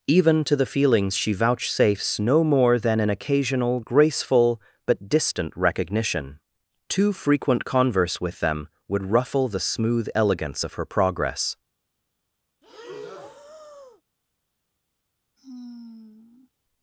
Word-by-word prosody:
Even 160 0 +4
to 150 - +1
the 135 -1 +1
feelings 115 -9 +1
she 110 - 0
vouchsafes 105 -2 0
no 145 +10 +3
more 125 -5 +4
than 110 -1 0
an 105 -1 +1
occasional 125 +1 -1
graceful 120 -2 +2 0.2
but 100 - -1
distant 100 - -1
recognition 80 -8 -2 0.5
too 205 +2 +1
frequent 145 -8 0
converse 115 -9 0
with 90 -1 -6
them 75 -2 -3 0.2
would 100 0 -4
ruffle 130 +3 +1
the 100 -4 -5
smooth 115 +2 -1
elegance 100 -9 -1
of - - -5
her - - -6
progress." 95 -2 -1
120 Hz, 100 wpm, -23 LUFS, 100-135 Hz, 0.5 s, Even